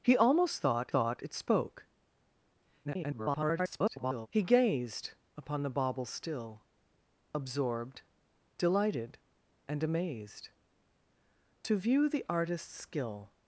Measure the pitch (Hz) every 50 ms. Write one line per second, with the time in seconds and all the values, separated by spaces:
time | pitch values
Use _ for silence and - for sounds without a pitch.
0 | _ - 254 196 233 240 294 330 359 - - - - 135 117 117 123 - - 135
1 | 117 117 123 - - 156 - - - - 226 165 117 - _ - - _ _ _
2 | _ _ _ _ _ _ _ _ _ _ _ _ _ _ _ _ _ 143 147 185
3 | 156 143 147 113 107 147 143 156 151 151 165 165 180 180 - - - 214 - -
4 | - 131 131 117 110 - - 214 185 175 240 247 254 226 156 127 123 117 - -
5 | - - - _ _ _ _ - - - 147 143 143 139 123 139 131 131 120 131
6 | 127 - - - - 165 151 127 117 113 110 110 _ _ _ _ _ _ _ _
7 | _ _ _ _ _ _ - 147 135 127 123 143 135 123 117 117 117 131 131 -
8 | _ _ _ _ _ _ _ _ _ _ _ - 180 175 180 202 208 214 180 127
9 | 113 117 - _ _ _ _ _ _ _ _ _ _ - 151 147 156 156 165 165
10 | 185 180 131 110 107 104 - - - - _ _ _ _ _ _ _ _ _ _
11 | _ _ _ _ _ _ _ _ _ _ _ _ - - 214 196 180 226 262 285
12 | 294 294 294 269 - - 170 170 170 165 175 165 - - - - - _ - 151
13 | 127 113 104 104 101 104 _ _ _